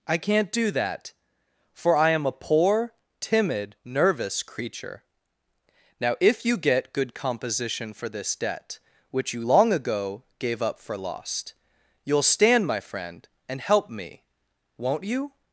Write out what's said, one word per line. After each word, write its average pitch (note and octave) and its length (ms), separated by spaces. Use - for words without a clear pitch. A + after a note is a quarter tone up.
I D#3+ 100
can't G#3 340
do A3+ 200
that, G#2 420
for E3+ 220
I D#3 160
am D#3 140
a C3+ 60
poor, G3+ 640
timid, B2+ 560
nervous C3 580
creature. - 600
Now, A#2+ 200
if A3+ 260
you A#3 120
get C3 360
good C3 200
composition A#2 800
for A#2 160
this G#2 260
debt, - 440
which C3 220
you A#2 120
long F3+ 300
ago G#2 500
gave A#2 240
up A2 160
for G#2+ 180
lost, - 580
you'll C#3+ 180
stand A3 440
my G#2+ 140
friend, F2 460
and C3 120
help G3+ 280
me. G2+ 340
Won't C3+ 260
you? C4 300